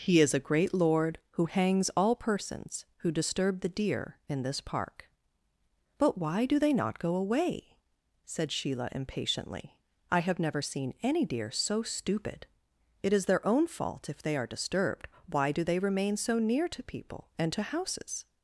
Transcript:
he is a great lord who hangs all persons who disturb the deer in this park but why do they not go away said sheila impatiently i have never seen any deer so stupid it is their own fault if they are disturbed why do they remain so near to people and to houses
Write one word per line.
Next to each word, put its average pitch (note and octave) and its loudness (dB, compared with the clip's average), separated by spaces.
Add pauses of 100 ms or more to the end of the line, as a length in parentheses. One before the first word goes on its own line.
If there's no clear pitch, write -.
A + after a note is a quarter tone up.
he F3 8
is D3+ 8
a C3+ 0
great D#3 2
lord D#3+ 2 (140)
who E3+ 2
hangs F#3 2
all G#3 4
persons - -6 (160)
who E3+ 0
disturb F#3 0
the F#3+ -2
deer F3+ -2 (100)
in C#3 -2
this C3 -2
park - -8 (880)
but D4 4
why F3+ 0
do D4 4
they D4 4
not A2+ 0
go E3+ 0
away A3+ -2 (480)
said D#3+ -4
sheila B2 -2
impatiently - -6 (320)
i F3 4
have F3 -2
never D3+ 0
seen C3+ -6
any C#4+ 2
deer A2+ -4
so G#3+ -2
stupid - -4 (580)
it G3 2
is G3+ 2
their F#3+ 2
own C#4 4
fault - -6
if - -10
they D3+ -2
are A#2 -2
disturbed - -2 (160)
why C#3+ 0
do E3 0
they F3 0
remain G3 0
so A#3 0
near B3+ 0
to - -12
people - -12
and E3 0
to G#3+ -2
houses - -6 (200)